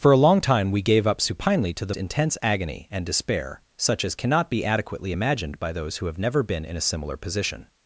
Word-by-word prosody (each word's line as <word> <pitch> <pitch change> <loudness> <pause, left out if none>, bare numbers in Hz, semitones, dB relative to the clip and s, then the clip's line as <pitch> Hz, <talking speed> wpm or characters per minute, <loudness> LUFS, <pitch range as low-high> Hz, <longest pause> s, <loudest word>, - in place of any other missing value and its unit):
For 145 - +8
a 135 - +9
long 155 +8 +7
time 115 - +3
we 100 0 +1
gave 110 +2 +4
up 105 -1 +1
supinely 185 - +1
to 110 - -5
the 100 - -4
intense 140 - -1
agony 95 - -1
and 95 -2 -4
despair, 85 - -2
such - - +1
as - - -2
cannot 155 +7 +1
be 115 -3 -2
adequately 105 -3 -2
imagined 90 - -2
by 80 -1 -4
those 80 -2 -6
who 90 - -4
have 80 +1 -8
never 125 +9 +1
been 80 -6 -4
in 85 +1 -9
a 80 - -6
similar 75 -4 -1
position. - - -4
100 Hz, 230 wpm, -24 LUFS, 85-130 Hz, -, a